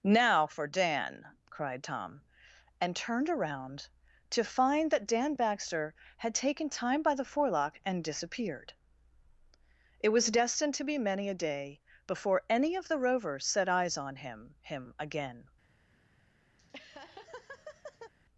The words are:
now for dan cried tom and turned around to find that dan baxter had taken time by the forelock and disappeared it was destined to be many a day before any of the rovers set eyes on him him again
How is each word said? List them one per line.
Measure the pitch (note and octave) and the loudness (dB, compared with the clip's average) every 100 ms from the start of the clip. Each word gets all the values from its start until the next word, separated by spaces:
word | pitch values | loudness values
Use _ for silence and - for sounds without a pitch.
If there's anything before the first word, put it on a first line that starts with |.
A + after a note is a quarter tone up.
now | F#3+ A3 A#3+ F3 D3+ | 8 6 8 6 4
for | - | -2
dan | D3 F3 F3+ C#3+ C#2+ - - - _ | -4 2 2 2 -2 -8 -20 -20 _
cried | - C#3+ B2+ | -6 -4 -4
tom | D3+ B2+ F#2 - _ _ - - _ _ | -6 -6 -6 -12 _ _ -20 -20 _ _
and | F3+ | -4
turned | F3 - A#3 D4+ | -2 -4 -2 0
around | D#4 D#3 C#3 C3 C#3+ - _ _ - _ | 0 -2 -4 -8 -12 -14 _ _ -20 _
to | - | -2
find | G#3 - C4 D4 D#4+ | 0 2 4 4 2
that | D4 | 0
dan | G#3 A3+ C#4+ | 2 0 0
baxter | C#4+ A3+ G3+ - E3 D3+ - - - | 0 0 0 -4 -4 -4 -8 -20 -6
had | A#3 | -4
taken | G#3+ C4 D4 D4+ | 0 0 0 -4
time | - A#3+ C#4+ | -2 0 2
by | D#4 | 2
the | C#4 | 2
forelock | B3+ D4 C#4 D#3+ C#3+ - | 0 2 2 4 0 -2
and | G3 F#3 | -4 -2
disappeared | D#3 C#3+ E3+ - G#3+ C3 - - _ _ _ - - - - _ _ _ _ _ | -2 -6 -6 -4 -4 -6 -12 -20 _ _ _ -20 -20 -20 -20 _ _ _ _ _
it | G#3+ | 4
was | A3+ A3+ | 4 4
destined | A#3 A#3 - D4+ | 4 4 2 0
to | C4+ | 0
be | C#4+ D4 | -2 0
many | G#3 F#3+ G3+ | 0 0 -2
a | |
day | F#3 D#3+ C#3+ C#3 C#3+ _ - - | -2 -2 -2 -8 -14 _ -20 -8
before | - G#3 F#3 - | -4 2 2 4
any | A#3 D4+ | 2 2
of | F#4 - | 0 -2
the | D#4 | 0
rovers | B3+ B3+ F#3+ C#3 | 2 2 -2 -4
set | - G#3 F#3 | 0 0 2
eyes | F3+ F3+ | 2 2
on | D#3+ C#3 | -2 -6
him | C3+ C3+ A2 A#2 - | -10 -12 -12 -16 -20
him | - D3 B2 - | -10 -10 -10 -10
again | D3+ D3+ C3+ A#2+ - _ _ _ _ _ _ _ _ _ _ _ _ C#4 - D4 C4+ - G#4 A#4+ - C#5 D5+ C#5+ D5 _ A4+ _ _ | -6 -4 -6 -10 -20 _ _ _ _ _ _ _ _ _ _ _ _ -20 -18 -18 -16 -18 -16 -18 -16 -16 -16 -16 -18 _ -20 _ _